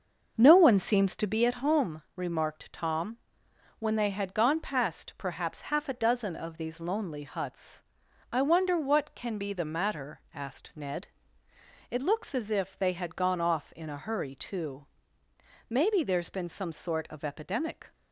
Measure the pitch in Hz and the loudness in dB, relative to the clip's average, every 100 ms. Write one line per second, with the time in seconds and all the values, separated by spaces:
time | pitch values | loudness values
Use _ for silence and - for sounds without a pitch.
0 | _ _ _ - 247 359 320 202 - 196 | _ _ _ 6 10 10 10 6 4 2
1 | 196 - 196 220 240 - 285 311 202 156 | 2 0 -2 2 0 2 2 2 2 -4
2 | _ - 180 165 156 - - - 165 160 | _ -6 -2 0 -2 -4 -20 -6 -2 -2
3 | 196 226 _ _ _ _ _ _ 220 220 | -4 -8 _ _ _ _ _ _ -2 0
4 | 208 196 190 - 240 320 - 269 202 - | 0 -2 -2 2 2 2 -2 -2 -2 -4
5 | - - 185 156 170 - - 294 294 247 | -18 -6 -6 -4 -6 -6 -4 -4 -2 -2
6 | 226 240 202 165 165 160 160 156 170 202 | 0 0 -4 -6 -8 -6 -8 -6 -4 -2
7 | 190 151 143 175 143 - - - _ _ | -4 -6 -8 -6 -6 -8 -20 -20 _ _
8 | _ _ _ 247 277 349 370 349 269 294 | _ _ _ -2 2 2 4 0 2 0
9 | 285 - 247 214 202 185 156 165 196 175 | 0 -10 -6 -4 -4 -4 -4 -2 -2 -4
10 | 139 151 _ 156 139 - - - 143 139 | -10 -12 _ -10 -10 -10 -16 -10 -6 -6
11 | - _ _ _ _ _ - - - 247 | -8 _ _ _ _ _ -20 -20 -6 -4
12 | 277 453 - 254 208 208 180 - 185 170 | 0 0 0 -4 0 -2 -2 -2 -2 0
13 | 175 - 185 180 170 160 - - 156 143 | -6 0 0 2 2 0 -4 -12 -8 -8
14 | 208 220 139 135 - 190 156 135 139 _ | -6 -4 -4 -8 -6 -4 -4 -6 -16 _
15 | _ _ _ _ _ - _ 233 381 415 | _ _ _ _ _ -20 _ 0 2 2
16 | 208 180 170 190 175 - 175 160 - 160 | 2 0 0 -6 -6 -6 -6 -6 -4 -4
17 | - 151 147 - 151 208 302 - - _ | -4 -8 -8 -8 -6 -4 -4 -8 -20 _
18 | _ | _